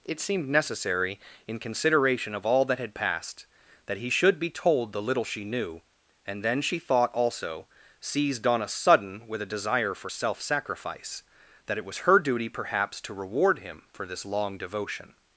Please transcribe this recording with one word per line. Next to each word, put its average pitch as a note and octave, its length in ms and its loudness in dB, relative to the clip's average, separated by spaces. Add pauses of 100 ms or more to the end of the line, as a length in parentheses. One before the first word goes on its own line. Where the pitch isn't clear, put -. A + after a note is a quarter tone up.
It D#3+ 160 -6
seemed F3+ 300 -2
necessary, G2+ 680 0 (280)
in A2+ 120 -6
consideration C3 720 2
of G2+ 120 -6
all B2+ 200 6
that B2+ 140 0
had A#2 160 -8
passed, - 500 -2 (400)
that G2 140 -4
he A#2+ 100 -4
should F3+ 300 4
be E3+ 100 -2
told B2+ 440 2
the G#2 80 0
little A#2+ 220 0
she G#2 220 -6
knew; G#2 360 -4 (440)
and G2+ 180 -6
then A#2+ 200 0
she E3+ 160 -4
thought B2 340 2
also, G#2+ 560 -2 (320)
seized C#3 460 -2
on A#2+ 160 4
a G2+ 60 -4
sudden A2+ 580 4
with A2 160 -4
a G2 100 -6
desire G#2+ 420 0
for F#2+ 160 -10
self G#2+ 320 -4
sacrifice, - 840 -6 (420)
that G#2 120 -2
it F#2+ 80 -8
was - 200 -6
her F#3+ 140 8
duty A#2+ 280 0
perhaps G#2 520 -2
to - 140 -10
reward A#2+ 440 0
him F2 340 -14
for G2 140 -8
this F2+ 180 -8
long G2+ 320 -2
devotion. F#2+ 600 -6 (220)